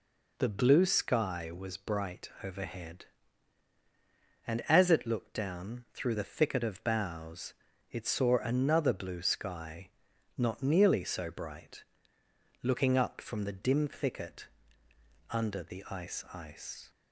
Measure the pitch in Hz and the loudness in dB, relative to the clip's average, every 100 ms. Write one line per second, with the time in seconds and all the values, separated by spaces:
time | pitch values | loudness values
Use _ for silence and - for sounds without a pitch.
0 | _ _ _ _ 123 98 127 151 185 - | _ _ _ _ -2 4 6 8 6 0
1 | - 120 98 90 82 87 95 - - 104 | 0 0 0 -4 -6 -8 -8 -8 -2 -2
2 | 95 90 - - 98 92 87 98 85 82 | -2 -8 -14 -8 -8 -6 -8 -8 -10 -12
3 | - _ _ _ _ _ _ _ _ _ | -18 _ _ _ _ _ _ _ _ _
4 | _ _ _ _ - 117 - 160 180 170 | _ _ _ _ -4 -4 4 6 8 4
5 | 117 110 - - 98 90 95 123 - - | 4 -4 -2 -4 -4 -4 -6 -8 -12 -4
6 | 123 107 98 - 151 131 117 95 - 113 | -2 -2 -4 2 2 2 -2 -2 0 0
7 | 95 82 80 80 - - _ _ _ 117 | 0 -6 -10 -10 -12 -14 _ _ _ -6
8 | - - 123 123 - 123 135 160 143 101 | -4 0 4 4 2 2 4 4 2 0
9 | 92 90 - - 98 85 80 82 87 _ | -4 -4 -4 -4 -4 -6 -8 -10 -14 _
10 | _ _ _ - 120 - 135 170 202 110 | _ _ _ -2 0 0 2 6 6 4
11 | 82 - 85 87 82 76 - - - _ | 0 -4 -6 -6 -8 -8 -14 -20 -20 _
12 | _ _ _ _ _ _ 123 127 131 127 | _ _ _ _ _ _ -2 2 4 4
13 | 110 - - 107 101 98 127 143 147 - | 2 -4 -8 -4 -4 -2 0 2 0 -2
14 | 135 - 87 - - _ _ _ _ _ | -4 -4 -12 -12 -20 _ _ _ _ _
15 | _ _ _ 113 110 98 80 95 - 95 | _ _ _ -2 -2 -4 -8 -12 -8 -8
16 | 87 - - 90 78 78 - - - _ | -8 -10 -10 -12 -12 -12 -14 -14 -18 _
17 | _ | _